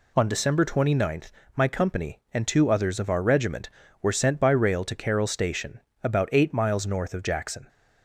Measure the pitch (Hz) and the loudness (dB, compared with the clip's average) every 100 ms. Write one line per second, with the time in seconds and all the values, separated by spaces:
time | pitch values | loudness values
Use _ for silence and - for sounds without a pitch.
0 | _ - 110 104 139 151 156 143 143 143 | _ 0 0 0 0 0 0 2 2 2
1 | 92 80 - - _ - 135 - 185 - | -2 -4 -14 -20 _ -2 0 2 -2 -2
2 | 76 - _ 120 113 151 147 104 98 92 | -6 -10 _ -4 0 2 4 4 0 -2
3 | 101 90 95 143 113 64 - _ - _ | -2 0 2 2 0 -6 -12 _ -20 _
4 | 101 - 131 147 135 135 107 90 92 110 | -2 0 0 2 2 4 2 0 -4 -6
5 | - 107 107 - 92 - - - _ _ | -2 0 0 -2 -4 -4 -10 -16 _ _
6 | 110 107 92 139 156 120 110 104 101 95 | -2 0 2 2 2 0 0 0 -2 -4
7 | 87 92 90 80 - - - _ _ _ | -4 -6 -4 -4 -6 -14 -16 _ _ _